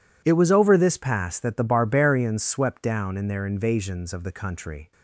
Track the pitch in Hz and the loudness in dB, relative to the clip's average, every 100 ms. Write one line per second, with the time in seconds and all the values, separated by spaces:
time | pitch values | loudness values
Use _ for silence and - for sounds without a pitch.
0 | _ _ 160 165 170 196 202 190 180 - | _ _ 0 4 4 4 6 6 4 0
1 | 131 107 87 - 123 110 113 120 113 139 | -4 -2 -4 -4 -6 -2 0 2 2 2
2 | 147 135 117 107 - - 131 - 117 110 | 2 2 0 -2 -4 -2 -2 -2 -4 -2
3 | 98 95 101 101 98 101 113 117 95 90 | -4 -4 -4 -4 -4 -2 0 -2 -2 -6
4 | 87 90 90 - 98 85 85 76 76 _ | -8 -8 -10 -8 -8 -8 -10 -12 -16 _